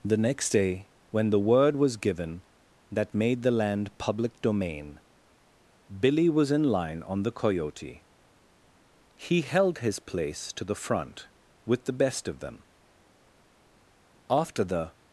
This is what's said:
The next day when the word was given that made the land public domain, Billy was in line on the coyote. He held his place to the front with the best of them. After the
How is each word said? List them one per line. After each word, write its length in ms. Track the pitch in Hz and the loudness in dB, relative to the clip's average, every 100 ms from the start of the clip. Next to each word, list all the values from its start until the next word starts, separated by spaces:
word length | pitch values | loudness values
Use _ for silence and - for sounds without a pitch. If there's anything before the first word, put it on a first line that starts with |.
The 140 | 104 107 | 0 2
next 320 | 113 143 - | 2 0 0
day 400 | 110 95 92 - _ _ | 2 2 -2 -10 _ _
when 180 | 107 110 | 0 2
the 100 | 101 | 2
word 380 | 101 123 143 | 4 6 4
was 220 | 143 139 113 | 4 0 2
given 460 | 107 87 82 87 - _ _ _ _ | -2 -2 -8 -10 -16 _ _ _ _
that 240 | 104 104 | -4 -2
made 280 | 104 113 123 | 0 0 2
the 100 | 123 | 2
land 460 | 120 104 101 101 _ | 2 0 -2 -4 _
public 440 | - 107 120 _ | -4 -2 -4 _
domain, 600 | 117 104 90 76 73 73 _ _ _ _ _ _ _ _ _ | 0 0 -2 -6 -12 -18 _ _ _ _ _ _ _ _ _
Billy 400 | 98 127 151 170 | 2 2 4 4
was 220 | 151 139 | 4 2
in 120 | 147 | 2
line 400 | 147 98 80 80 | 2 2 -2 -6
on 200 | 82 98 | -4 -2
the 80 | 107 | -2
coyote. 720 | - 110 92 76 - 71 - _ _ _ _ _ _ _ _ _ _ _ | 0 0 0 -4 -8 -16 -16 _ _ _ _ _ _ _ _ _ _ _
He 260 | _ - 175 | _ 0 0
held 380 | 135 175 196 165 | 2 2 2 0
his 200 | 120 - | -4 -4
place 540 | - 90 76 - - | -6 -4 -4 -6 -12
to 100 | - | -10
the 160 | 92 104 | -6 -6
front 480 | - 107 65 - - _ _ _ | -2 -2 -2 -14 -20 _ _ _
with 180 | - 120 | -2 -2
the 100 | - | -2
best 360 | 127 135 - - | 0 0 0 -8
of 100 | 69 | -10
them. 240 | 69 - _ _ _ _ _ _ _ _ _ _ _ _ _ _ _ _ - | -12 -14 _ _ _ _ _ _ _ _ _ _ _ _ _ _ _ _ 0
After 340 | 135 160 - | 0 0 -2
the 360 | 95 87 80 _ _ | -2 -2 -4 _ _